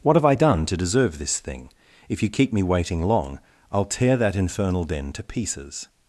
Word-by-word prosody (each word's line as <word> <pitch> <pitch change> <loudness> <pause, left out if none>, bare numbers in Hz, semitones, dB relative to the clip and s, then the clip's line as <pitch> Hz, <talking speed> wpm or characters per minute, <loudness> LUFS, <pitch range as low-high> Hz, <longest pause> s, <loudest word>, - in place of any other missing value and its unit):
What 155 +2 +5
have 170 -2 +5
I 145 - +7
done 135 - +4
to 95 -1 -2
deserve 90 - +1
this 75 - -1
thing? 65 -1 -12 0.4
If - - -5
you 110 - +1
keep 135 +1 +1
me 100 - +2
waiting 90 -2 0
long 80 -9 0 0.3
I'll 100 -1 0
tear 125 +6 +2
that 105 -5 +1
infernal 90 -1 -1
den 70 -3 -6
to - - -10
pieces! 70 0 -7
95 Hz, 205 wpm, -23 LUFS, 80-115 Hz, 0.4 s, I